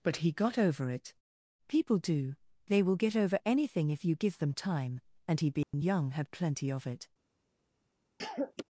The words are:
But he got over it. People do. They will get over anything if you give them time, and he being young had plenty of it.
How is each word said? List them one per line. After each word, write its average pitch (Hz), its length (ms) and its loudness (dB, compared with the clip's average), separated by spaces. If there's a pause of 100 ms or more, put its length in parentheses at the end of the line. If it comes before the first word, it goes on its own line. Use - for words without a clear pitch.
But 160 140 0
he 160 140 2
got 208 260 -2
over 151 320 2
it. 127 240 -8 (540)
People 285 300 2
do. 143 380 0 (320)
They 202 140 4
will 185 140 4
get 214 200 0
over 196 300 2
anything 226 440 2
if 151 140 -2
you 165 120 2
give 196 240 -2
them 147 140 0
time, 131 480 -4 (260)
and 160 120 2
he 151 120 2
being 143 320 -2
young 160 320 0
had 147 180 -4
plenty 139 400 -2
of 135 160 -6
it. 123 220 -8 (1700)